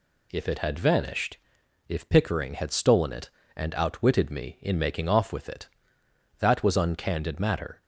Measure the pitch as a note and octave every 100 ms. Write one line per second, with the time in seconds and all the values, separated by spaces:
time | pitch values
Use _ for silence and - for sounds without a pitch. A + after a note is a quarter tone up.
0 | _ _ _ E2+ - - D2+ D2+ B2 E3
1 | - - - - _ _ _ _ _ E2
2 | - D#3 - E2+ C2 D2 D#2 - - G#2+
3 | D2+ A#1+ - _ _ - D#2 - E2 -
4 | A#2+ C3 D#2+ C#2+ B1 - - F2 D2+ D#2
5 | E2 G#2+ G#2+ - - - - _ _ _
6 | _ _ _ _ G#2 B2 G#2 F#2+ E2+ E2
7 | - E2 D#2 D#2 G#2+ G2 - -